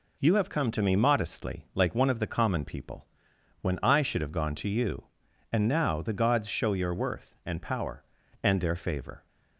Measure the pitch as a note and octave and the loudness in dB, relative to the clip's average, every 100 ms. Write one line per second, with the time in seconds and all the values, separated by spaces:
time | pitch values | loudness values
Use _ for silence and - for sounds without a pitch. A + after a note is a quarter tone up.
0 | _ _ C#3 G#3 F3+ D3+ B2+ A2 G2+ F#2+ | _ _ 2 4 0 -2 0 2 2 4
1 | B2+ C#3 E2+ - C2 - - G2+ F2+ A2+ | 4 2 0 -4 -8 -8 -8 2 2 4
2 | C3+ A#2 A2 - A2 E2+ C#2+ C#2+ - G#1 | 0 0 -2 0 2 0 -2 -8 -8 -12
3 | _ _ _ _ _ _ F#2 F#2 A2+ D3 | _ _ _ _ _ _ -2 2 2 2
4 | C#3+ F2 D2+ E2 D2+ D2 G#2 G#2+ A2+ C2 | 2 -2 -2 -2 -2 -2 -4 -2 -2 -4
5 | - _ _ _ _ A2 G#2+ D3+ C3+ D#2+ | -10 _ _ _ _ 0 2 2 0 0
6 | E2 G2+ A#2 A#2+ G#2 - A2+ G2 F2+ F2 | -2 0 2 2 0 -2 0 0 0 -2
7 | B2+ - - _ - F2 - B2+ D#2 A#1 | -4 -6 -14 _ -6 -6 -4 -4 -4 -8
8 | _ _ _ _ A2 G2 E2+ F2 - D2 | _ _ _ _ 0 2 0 -2 -2 -4
9 | C#2 - _ _ _ | -6 -16 _ _ _